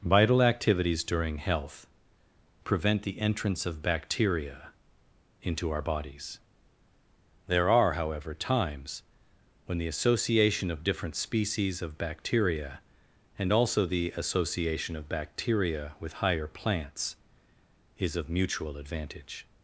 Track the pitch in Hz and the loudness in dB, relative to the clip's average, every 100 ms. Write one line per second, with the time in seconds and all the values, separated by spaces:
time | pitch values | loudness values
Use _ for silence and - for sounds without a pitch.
0 | 92 98 107 127 123 117 - 90 87 82 | 6 6 8 6 6 4 2 4 2 0
1 | - 85 82 76 95 80 71 - - _ | 0 0 0 -2 0 0 -2 -14 -20 _
2 | _ _ _ _ _ _ - 90 101 104 | _ _ _ _ _ _ -2 2 2 2
3 | 101 - 107 104 104 92 90 78 87 82 | -2 0 0 0 -2 -2 -4 -2 -2 -2
4 | - - 104 85 71 65 - _ _ _ | -2 0 2 2 -4 -10 -18 _ _ _
5 | _ _ _ _ 95 80 82 76 73 76 | _ _ _ _ -4 -2 -2 -2 -2 -4
6 | 71 69 - - _ _ _ _ _ _ | -6 -12 -14 -16 _ _ _ _ _ _
7 | _ _ _ _ - 90 87 120 98 78 | _ _ _ _ 0 2 4 6 4 2
8 | 80 76 80 76 - 131 85 71 67 - | -2 -4 -8 -8 0 0 0 -4 -10 -14
9 | _ _ _ _ _ _ - 87 82 - | _ _ _ _ _ _ -6 -4 -2 0
10 | 120 117 - 110 107 - 92 78 85 92 | 2 2 4 4 4 4 -4 -2 -2 -2
11 | 82 - - 113 104 - 98 87 85 76 | -4 -6 -2 -2 -2 -2 -2 -2 -8 -6
12 | 82 76 - 117 98 78 71 69 _ _ | -8 -6 -2 2 2 0 -6 -12 _ _
13 | _ _ _ - 92 107 120 - 90 90 | _ _ _ -4 2 4 4 2 2 0
14 | 87 - - 92 82 - 82 78 - 78 | -2 -4 -2 -2 0 -2 -2 -2 -4 -8
15 | 76 80 76 - - 110 90 78 73 - | -4 -6 -6 -6 -2 0 0 -2 -6 -8
16 | 80 - 98 85 76 - 95 85 73 - | -10 -2 0 0 -4 -4 -2 -2 -4 -8
17 | - - _ _ _ _ _ _ _ - | -10 -10 _ _ _ _ _ _ _ -4
18 | 90 80 76 87 92 - 78 71 71 80 | -2 -2 -2 0 0 -2 -6 -8 -6 -6
19 | 76 85 - - - _ | -6 -10 -14 -16 -16 _